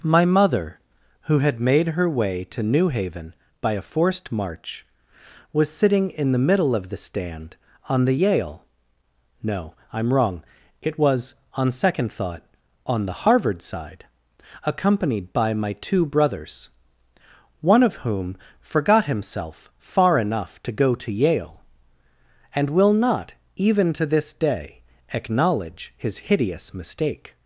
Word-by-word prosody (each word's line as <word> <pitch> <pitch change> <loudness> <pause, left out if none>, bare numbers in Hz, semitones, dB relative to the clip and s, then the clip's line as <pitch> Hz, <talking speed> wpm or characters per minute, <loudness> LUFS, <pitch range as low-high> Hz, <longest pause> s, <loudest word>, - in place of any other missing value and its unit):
My 165 +2 +5
mother, 180 - +3 0.5
who 150 -2 +3
had 140 -4 +1
made 140 +7 +3
her 175 +2 +1
way 100 - -1
to 115 +5 -6
New 145 +12 +3
Haven 90 - -5 0.3
by 110 - 0
a 100 -2 -5
forced 180 - -1
march, 100 -7 -6 0.7
was 150 0 +3
sitting 195 +4 +3
in 145 -6 -1
the 125 0 +2
middle 170 -5 +3
of 95 -5 -3
the 100 - -7
stand 85 -4 -8 0.3
on 130 -1 +2
the 130 0 +3
Yale 195 +9 +1 0.8
(no, 95 -7 -5 0.2
I'm 115 +3 -1
wrong, 110 - +1 0.4
it 155 0 -4
was, 130 -3 +2 0.2
on 130 -1 +1
second 130 - 0
thought, 90 -4 -6 0.4
on 115 -6 -1
the 90 - -8
Harvard 210 - +3
side) - - -7 0.6
accompanied 150 - 0
by 110 -1 +1
my 105 -1 -2
two 180 - 0
brothers, 145 - -1 0.9
one 200 +9 +7
of 235 - +2
whom 95 -4 -3 0.2
forgot 205 +8 +4
himself 100 - -5
far 180 -4 +4
enough 105 -4 -4
to 120 - -6
go 130 +2 +2
to 115 - -7
Yale, 145 +11 0 0.9
and 145 0 +1
will 195 +7 +5
not 235 +2 +1 0.2
even 200 -4 +3
to 160 +1 -1
this 155 0 0
day 85 - -3 0.3
acknowledge 110 - -1
his - - -5
hideous - - -1
mistake. - - -5
135 Hz, 140 wpm, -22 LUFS, 105-170 Hz, 0.9 s, one